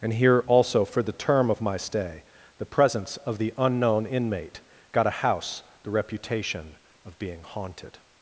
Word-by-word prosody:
And 110 0 -2
here, 125 +1 +6
also, 125 -4 +5
for 120 +4 -1
the 110 - -4
term 130 0 +2
of 105 - 0
my 100 -3 -2
stay, 90 -5 -5 0.3
the - - -7
presence 120 -8 +2
of 115 -3 -6
the 110 +1 -3
unknown 120 -4 +2
inmate 115 -7 -4 0.3
got - - +3
a - - +1
house 60 0 -2 0.2
the 105 - -10
reputation 105 -7 -4 0.3
of - - -19
being 85 -4 -9
haunted. 95 0 -12
110 Hz, 170 wpm, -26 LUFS, 100-120 Hz, 0.3 s, here